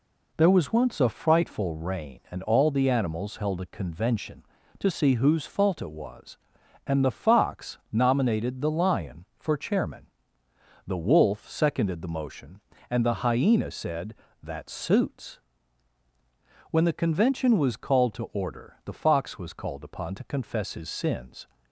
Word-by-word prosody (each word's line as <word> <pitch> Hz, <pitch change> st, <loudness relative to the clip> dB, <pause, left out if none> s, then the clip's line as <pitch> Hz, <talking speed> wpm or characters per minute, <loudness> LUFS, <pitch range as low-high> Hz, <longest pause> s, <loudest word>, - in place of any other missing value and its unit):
There 165 Hz, +3 st, +7 dB
was 185 Hz, -3 st, +3 dB
once 240 Hz, -3 st, +2 dB
a 125 Hz, -4 st, +5 dB
frightful 155 Hz, -, +1 dB
rain, 80 Hz, -5 st, -6 dB
and 90 Hz, 0 st, -6 dB
all 135 Hz, +9 st, +4 dB
the 135 Hz, -1 st, +2 dB
animals 100 Hz, -4 st, -1 dB
held 100 Hz, -4 st, -3 dB
a 90 Hz, -, -7 dB
convention, 100 Hz, +5 st, -4 dB, 0.3 s
to 195 Hz, -, +2 dB
see 145 Hz, -7 st, +2 dB
whose 145 Hz, +5 st, +3 dB
fault 200 Hz, -4 st, 0 dB
it 75 Hz, -, -6 dB
was, 75 Hz, -1 st, -13 dB, 0.5 s
and 140 Hz, -1 st, +3 dB
the 130 Hz, -, +3 dB
fox -, -, +2 dB
nominated 125 Hz, 0 st, +1 dB
the 155 Hz, +1 st, +1 dB
lion 165 Hz, -, -1 dB
for 155 Hz, -, -1 dB
chairman. 195 Hz, +5 st, -3 dB, 0.8 s
The 95 Hz, -1 st, -3 dB
wolf 105 Hz, -, +3 dB
seconded 110 Hz, -, 0 dB
the 90 Hz, -, -7 dB
motion, 80 Hz, +3 st, -8 dB, 0.3 s
and 120 Hz, -1 st, +1 dB
the 120 Hz, +2 st, 0 dB
hyena 130 Hz, -, +3 dB
said 85 Hz, +6 st, -7 dB, 0.3 s
"that -, -, -9 dB
suits." -, -, -1 dB, 1.3 s
When 160 Hz, +1 st, +3 dB
the 170 Hz, -, +2 dB
convention 225 Hz, -, +3 dB
was 130 Hz, -7 st, +1 dB
called 125 Hz, -5 st, +2 dB
to 115 Hz, 0 st, -7 dB
order 95 Hz, -3 st, -6 dB
the -, -, -8 dB
fox 140 Hz, -6 st, +1 dB
was 85 Hz, -5 st, -9 dB
called 70 Hz, 0 st, -8 dB
upon 95 Hz, +5 st, -7 dB
to -, -, -11 dB
confess 115 Hz, -7 st, -4 dB
his 80 Hz, 0 st, -9 dB
sins. 65 Hz, -5 st, -4 dB
120 Hz, 150 wpm, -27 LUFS, 95-155 Hz, 1.3 s, There